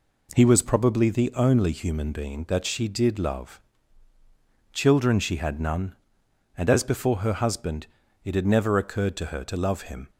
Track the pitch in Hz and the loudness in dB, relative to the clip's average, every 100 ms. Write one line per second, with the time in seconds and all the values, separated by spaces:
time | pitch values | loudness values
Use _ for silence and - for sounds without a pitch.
0 | _ _ _ - 120 117 - 117 120 110 | _ _ _ 4 6 6 4 2 2 2
1 | 117 107 120 - 127 127 90 76 90 78 | 2 2 -2 2 4 4 2 -2 -4 -4
2 | 76 73 71 71 82 92 - - 110 101 | -4 -6 -8 -8 -4 -4 -2 -6 -6 0
3 | 120 104 80 65 62 - _ _ _ - | -2 0 -4 -4 -12 -20 _ _ _ -20
4 | - _ _ _ _ _ _ - 139 143 | -20 _ _ _ _ _ _ 0 4 4
5 | 123 110 - 85 80 73 78 82 95 - | 4 2 0 -4 -4 -2 -2 -2 -6 -10
6 | _ _ _ _ _ - 87 120 - 127 | _ _ _ _ _ -4 2 2 0 -2
7 | 127 104 110 95 117 - 87 78 - _ | -2 0 -2 -2 -4 -4 -6 -8 -10 _
8 | _ _ 101 95 95 110 107 101 98 - | _ _ -4 -2 2 2 2 0 -2 -4
9 | 101 85 78 71 71 92 95 92 - 65 | -4 -4 -8 -8 -8 -4 -2 -4 -8 -14
10 | 69 | -14